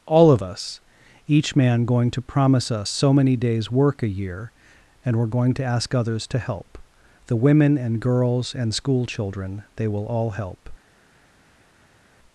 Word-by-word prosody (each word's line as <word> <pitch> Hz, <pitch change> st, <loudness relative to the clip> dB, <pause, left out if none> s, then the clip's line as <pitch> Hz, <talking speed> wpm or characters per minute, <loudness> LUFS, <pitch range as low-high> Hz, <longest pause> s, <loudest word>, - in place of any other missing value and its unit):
"All 160 Hz, 0 st, +8 dB
of 125 Hz, -8 st, +3 dB
us. 95 Hz, -2 st, -9 dB, 0.5 s
Each 150 Hz, 0 st, +2 dB
man 120 Hz, -3 st, +3 dB
going 120 Hz, 0 st, +1 dB
to 130 Hz, -, -5 dB
promise 135 Hz, -1 st, +1 dB
us 105 Hz, -4 st, -3 dB
so 140 Hz, +6 st, +2 dB
many 135 Hz, -2 st, +4 dB
days' 115 Hz, -3 st, -2 dB
work 140 Hz, +1 st, +1 dB
a 115 Hz, -, 0 dB
year, 100 Hz, +3 st, -9 dB, 0.5 s
and 120 Hz, -2 st, 0 dB
we're 120 Hz, 0 st, 0 dB
going 125 Hz, +2 st, 0 dB
to 135 Hz, -, -5 dB
ask 120 Hz, -1 st, -2 dB
others 115 Hz, -3 st, -2 dB
to 130 Hz, -, -2 dB
help 105 Hz, -, -9 dB, 0.5 s
the 120 Hz, -, -1 dB
women 145 Hz, +3 st, +5 dB
and 115 Hz, -4 st, -4 dB
girls 125 Hz, +1 st, 0 dB
and 120 Hz, -5 st, -3 dB
school 130 Hz, +1 st, -1 dB
children 100 Hz, -2 st, -8 dB
they 110 Hz, -1 st, -4 dB
will 105 Hz, 0 st, -5 dB
all 115 Hz, 0 st, -3 dB
help." 100 Hz, -3 st, -11 dB
120 Hz, 165 wpm, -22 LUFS, 110-130 Hz, 0.5 s, All